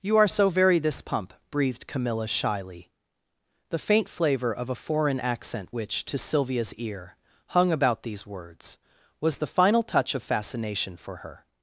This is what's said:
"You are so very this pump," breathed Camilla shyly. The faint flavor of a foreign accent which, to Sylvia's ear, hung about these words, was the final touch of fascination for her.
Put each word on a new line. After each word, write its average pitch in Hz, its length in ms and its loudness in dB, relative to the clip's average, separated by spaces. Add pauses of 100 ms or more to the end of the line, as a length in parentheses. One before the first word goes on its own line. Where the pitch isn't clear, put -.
"You 214 140 4
are 214 100 8
so 196 220 4
very 180 300 4
this 151 240 -2
pump," 101 280 -4 (200)
breathed 135 340 -2
Camilla 117 420 -2
shyly. 95 640 -4 (800)
The 165 80 -2
faint 214 320 0
flavor 131 420 0
of 120 160 -4
a 123 140 -6
foreign 151 380 0
accent 120 520 -4
which, 113 340 -6
to - 120 -6
Sylvia's 127 580 -2
ear, 101 420 -8 (300)
hung 180 260 4
about 131 300 2
these 107 220 -8
words, 87 520 -14 (420)
was 156 200 0
the - 140 -4
final 214 300 6
touch - 320 0
of 131 80 -4
fascination 107 720 -4
for 90 220 -12
her. 76 280 -14 (180)